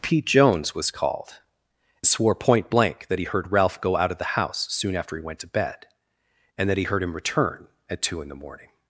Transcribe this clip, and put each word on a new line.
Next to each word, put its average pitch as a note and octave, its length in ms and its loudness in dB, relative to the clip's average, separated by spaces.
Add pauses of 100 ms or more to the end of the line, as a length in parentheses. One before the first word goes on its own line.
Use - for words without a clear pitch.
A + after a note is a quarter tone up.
Pete D#3 240 0
Jones A#2+ 500 4
was D2+ 160 -4
called, - 480 -6 (680)
swore A2 300 2
point - 340 4
blank A2+ 380 2
that F#2 100 0
he F2+ 80 -4
heard F#2 260 -4
Ralph G2 280 2
go F#2 160 0
out F2+ 160 0
of F2 60 -8
the F2 60 -8
house - 460 -4
soon F#2+ 260 -4
after E2+ 200 -6
he D#2+ 60 -10
went D#2+ 180 -10
to E2 80 -16
bed, - 380 -6 (720)
and G2 120 0
that F#2+ 80 0
he F#2+ 60 -2
heard F#2+ 200 -2
him F2 100 -6
return F2+ 560 -4 (200)
at - 140 -6
two E2 180 -6
in D2 80 -12
the D2 60 -14
morning. C#2 340 -16 (220)